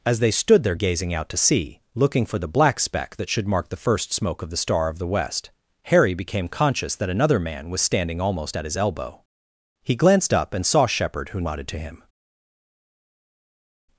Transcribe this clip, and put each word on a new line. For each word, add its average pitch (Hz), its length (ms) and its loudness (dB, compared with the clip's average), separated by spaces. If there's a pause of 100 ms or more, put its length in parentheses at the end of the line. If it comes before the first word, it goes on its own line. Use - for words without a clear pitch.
As 117 160 0
they 113 120 4
stood 202 320 6
there 95 120 0
gazing 87 400 -2
out 78 180 -4
to 87 60 -6
sea, - 440 0 (160)
looking 131 280 2
for 104 140 -4
the 85 80 -4
black 131 320 2
speck - 380 -4
that 98 120 -8
should 101 200 -2
mark 92 220 0
the 92 60 -6
first - 360 -2
smoke 87 300 -4
of 82 80 -10
the 85 60 -6
Star 82 320 0
of 80 120 -8
the 87 80 -4
West, - 420 -4 (340)
Harry 131 300 4
became 90 340 -4
conscious 131 460 -2
that 95 160 -4
another 120 300 2
man 80 280 -6
was 92 120 -4
standing 85 400 -2
almost 90 360 -2
at 78 100 -4
his 78 120 -6
elbow. 80 460 -4 (600)
He 131 120 0
glanced 180 400 4
up 80 180 0
and 95 140 -2
saw 143 180 4
Shepard, 78 440 -4
who 95 120 -6
nodded 76 280 -4
to 80 100 -8
him. 78 240 -12 (2000)